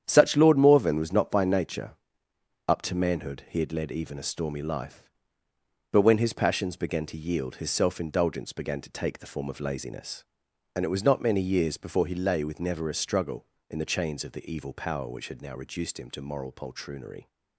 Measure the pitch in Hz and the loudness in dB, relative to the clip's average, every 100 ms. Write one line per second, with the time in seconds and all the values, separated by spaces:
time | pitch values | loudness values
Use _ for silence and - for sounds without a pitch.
0 | - - - 143 160 139 143 143 92 78 | 8 6 8 8 8 10 10 8 6 0
1 | 80 101 - 101 92 95 85 - 50 - | 2 0 2 2 2 2 0 -6 -10 -16
2 | _ _ _ _ _ _ - 85 - 90 | _ _ _ _ _ _ -2 -2 0 0
3 | 90 85 73 69 - 82 76 80 78 69 | 0 0 -4 -10 -6 -4 -2 -2 -4 -6
4 | 80 71 71 - 78 73 76 73 62 - | -6 -8 -8 -4 -4 -4 -4 -6 -6 -14
5 | _ _ _ _ _ _ _ _ _ 104 | _ _ _ _ _ _ _ _ _ 6
6 | 101 110 117 - 98 - 92 - 82 80 | 6 6 2 0 0 0 -4 -4 -4 -2
7 | 78 80 80 85 65 - 80 - 92 - | -4 -6 -4 -2 -4 -8 -6 0 0 0
8 | 82 90 87 71 57 - 71 71 - - | -2 0 0 -2 -10 -8 -6 -6 -8 -6
9 | 85 - - - 69 67 71 69 65 50 | -6 -6 -10 -8 -8 -6 -6 -4 -8 -12
10 | - - _ _ _ _ _ 90 85 95 | -12 -16 _ _ _ _ _ -4 -2 2
11 | 117 135 120 98 92 92 80 73 90 95 | 2 2 2 0 2 2 0 -2 -2 0
12 | 82 87 92 85 76 73 87 80 80 73 | 0 0 0 0 -2 -4 -4 -4 -4 -6
13 | - 98 76 58 _ _ _ 78 78 - | -2 -2 -2 -8 _ _ _ -6 -4 -2
14 | 82 73 69 - - 80 69 - 85 76 | -4 -6 -10 -10 -8 -8 -8 -8 -6 -4
15 | 64 62 - 65 69 65 65 87 82 - | -6 -10 -12 -12 -12 -12 -10 -6 -6 -8
16 | 60 - 69 73 65 - 65 - - 69 | -12 -12 -8 -8 -8 -10 -12 -10 -12 -10
17 | 55 50 - _ _ | -12 -14 -18 _ _